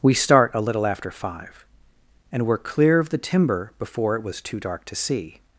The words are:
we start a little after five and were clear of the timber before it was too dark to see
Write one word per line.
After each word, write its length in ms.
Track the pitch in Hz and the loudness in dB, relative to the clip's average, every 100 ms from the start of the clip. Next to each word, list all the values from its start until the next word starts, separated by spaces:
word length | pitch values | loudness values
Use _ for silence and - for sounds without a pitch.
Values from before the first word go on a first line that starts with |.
we 120 | 135 | 4
start 360 | 127 - 139 117 | 2 6 6 6
a 80 | 113 | 0
little 240 | 107 110 104 | -4 -2 -2
after 260 | 95 92 | -4 -8
five 540 | - 98 85 92 - _ _ _ _ _ _ _ | -10 -10 -10 -16 -20 _ _ _ _ _ _ _
and 140 | 127 113 | -4 0
were 120 | 110 | -2
clear 420 | - - 156 165 | -2 2 4 4
of 100 | 160 | 0
the 80 | 156 | -6
timber 560 | - 185 156 90 101 _ | 0 2 2 0 -4 _
before 380 | 107 - 110 110 | -10 -4 -2 -2
it 80 | |
was 160 | 107 - | -6 -10
too 180 | - 107 | -10 -8
dark 280 | 95 87 - | -8 -10 -10
to 100 | - | -8
see 460 | - 131 80 - _ | -4 -4 -6 -18 _